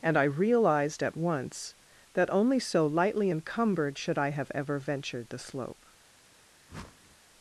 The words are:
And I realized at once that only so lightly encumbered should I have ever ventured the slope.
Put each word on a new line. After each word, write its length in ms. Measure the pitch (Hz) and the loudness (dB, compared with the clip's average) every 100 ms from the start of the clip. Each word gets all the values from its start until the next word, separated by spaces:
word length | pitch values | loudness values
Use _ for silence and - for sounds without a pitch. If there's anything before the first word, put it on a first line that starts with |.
And 140 | 165 156 | 4 4
I 60 | |
realized 800 | 143 143 208 240 202 147 147 - | 4 2 2 4 4 4 0 -2
at 120 | 135 | -4
once 600 | - 170 151 - - - - - - - | -2 -2 -2 -4 -10 -14 -16 -20 -20 -6
that 160 | - 175 | 0 2
only 280 | 190 233 262 | 4 4 2
so 280 | - 170 156 | 2 2 2
lightly 420 | 156 190 208 196 | 2 2 2 0
encumbered 720 | 156 - - 233 175 143 143 | 0 -4 -2 0 2 -2 -4
should 200 | - 156 | -4 0
I 120 | 143 | 0
have 220 | 147 127 | -2 -4
ever 240 | 139 143 143 | -6 -4 -4
ventured 520 | 139 139 143 127 117 | -4 -6 -6 -10 -10
the 100 | 127 | -12
slope. 480 | - 135 117 - - - - - - - - - - - - - - - _ - | -10 -8 -8 -10 -20 -20 -20 -20 -20 -20 -20 -20 -18 -16 -16 -20 -20 -20 _ -20